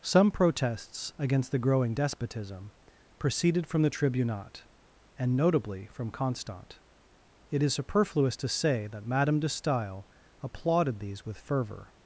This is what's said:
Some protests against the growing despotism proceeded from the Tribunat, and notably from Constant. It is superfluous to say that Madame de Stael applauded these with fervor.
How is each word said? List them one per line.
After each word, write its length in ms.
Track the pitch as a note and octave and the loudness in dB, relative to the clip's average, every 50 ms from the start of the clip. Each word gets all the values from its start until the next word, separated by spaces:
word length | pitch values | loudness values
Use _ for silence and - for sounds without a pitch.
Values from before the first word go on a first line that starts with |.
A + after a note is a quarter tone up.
| - | -6
Some 280 | - - F3+ G3 G#3 | 4 6 6 6 6
protests 800 | - - F#3 E3+ D3+ - C3+ A#2+ A#2 - - - - - - - - - | 4 4 2 2 4 2 -2 -2 -2 -6 -10 -14 -12 -12 -12 -12 -6 -4
against 320 | D3 B2+ C#3 C3+ B2 - | 0 2 2 2 2 0
the 80 | - B2+ | -2 0
growing 340 | A#2 C3+ C3+ C3 B2+ A#2 | 2 2 4 4 2 2
despotism 800 | A2+ C#3 C#3+ C#3+ - - A#2+ A2+ - A#2 G#2 G2 G2 F#2 G2 G#2 - _ _ - _ _ - _ - | 0 0 -2 -2 -2 -6 -8 -6 -6 -8 -8 -8 -10 -12 -14 -16 -18 _ _ -20 _ _ -20 _ -10
proceeded 480 | _ - C#3 - - - F3 E3 F3+ D#3+ | _ -2 0 0 4 2 2 2 2 -2
from 160 | - - D#3+ | 0 2 2
the 80 | D#3 D3 | 2 2
Tribunat, 720 | - - D3 C3+ B2 B2+ B2 A#2 A2 G2+ G2 F#2 - - - - - _ _ _ _ _ - - _ | 2 2 0 2 2 2 0 0 -2 -4 -8 -12 -18 -20 -20 -20 -20 _ _ _ _ _ -20 -20 _
and 180 | - B2+ B2 B2+ | -2 0 2 2
notably 540 | B2+ D3+ F3 E3+ C#3 G2 G#2 G2 F#2+ G2 - | 4 4 4 4 2 0 -2 -8 -8 -10 -12
from 180 | - - A#2+ A2+ | -8 -8 -8 -8
Constant. 680 | - - C3+ C3 B2 - - - F#2+ F2+ E2+ - - - _ _ _ _ _ _ _ _ _ _ _ _ - _ | -4 -2 -2 -2 -2 -4 -8 -12 -12 -14 -14 -20 -20 -20 _ _ _ _ _ _ _ _ _ _ _ _ -10 _
It 120 | D3+ C#3 | 0 0
is 120 | D3 C#3+ | 0 0
superfluous 680 | - - C3+ - - G#3 G#3 - - D3+ C#3 C3 - | 0 -4 -6 2 2 2 2 4 4 2 2 2 2
to 120 | - - B2 | -2 -4 -4
say 380 | - - - D#3 C3 A2+ G#2 G#2 | -2 0 2 2 2 0 -2 -6
that 160 | A2 G#2+ G#2 | -10 -8 -4
Madame 320 | A#2 B2+ C3+ C#3+ D3 D3+ D3+ | -2 0 2 4 4 2 2
de 100 | D3+ D3 | 0 -2
Stael 580 | - - - D#3 C3+ A#2+ A2 G2 F#2+ G2 - _ _ - - - _ - | -4 -2 -2 0 0 0 -2 -4 -8 -12 -14 _ _ -20 -20 -20 _ -12
applauded 560 | - B2+ - - - E3 E3 F3 E3+ C#3 A2+ G2+ | -12 -12 -10 -4 0 2 2 4 2 2 -2 -4
these 260 | G#2 G2+ G2 G2+ - | -6 -8 -8 -8 -10
with 140 | A2+ G2+ - | -12 -12 -12
fervor. 540 | - - C#3+ C3+ A#2+ G2+ G2 G2 G2 - - - - | -6 -2 -2 -2 -2 -2 -8 -14 -16 -18 -20 -20 -20